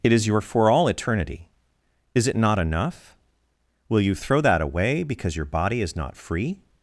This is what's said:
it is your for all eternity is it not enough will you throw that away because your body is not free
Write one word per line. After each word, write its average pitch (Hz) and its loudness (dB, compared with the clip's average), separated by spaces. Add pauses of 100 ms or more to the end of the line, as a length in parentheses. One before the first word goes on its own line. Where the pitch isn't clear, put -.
it 117 4
is 110 4
your 107 2
for 110 2
all 151 4
eternity 95 -4 (680)
is 117 2
it 131 -2
not 107 2
enough 85 -4 (720)
will 107 4
you 98 2
throw 139 0
that 98 4
away 92 -2
because 101 -6
your 78 -4
body 90 -2
is 90 -6
not 73 -6
free 117 -6 (240)